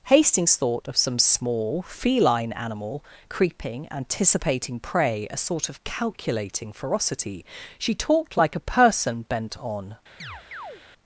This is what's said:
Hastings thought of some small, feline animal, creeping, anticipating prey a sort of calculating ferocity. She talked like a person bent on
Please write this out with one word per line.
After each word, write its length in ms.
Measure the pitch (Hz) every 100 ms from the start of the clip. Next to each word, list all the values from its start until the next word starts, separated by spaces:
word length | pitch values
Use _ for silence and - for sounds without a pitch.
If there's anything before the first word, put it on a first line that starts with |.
Hastings 500 | - 285 302 - 170
thought 320 | - 123 117 -
of 100 | -
some 220 | - 120
small, 680 | - - 127 117 110 156 -
feline 640 | - 247 254 151 120 117
animal, 500 | - 117 107 104 143 - - -
creeping, 580 | - 185 - 135 117 156
anticipating 880 | 147 131 - 190 180 165 127 - 120
prey 480 | - 180 139 107 104
a 80 | -
sort 300 | - 165 -
of 160 | 139
calculating 880 | - - 233 - - 113 101 - 107
ferocity. 720 | - 135 202 - - 104 98 - - - -
She 160 | -
talked 440 | 214 - 311 320 -
like 180 | 156
a 60 | 170
person 640 | - - 240 - 131 117 113
bent 300 | 117 110 -
on 400 | 127 104 98 107 - - - - - 1077 807 440 - -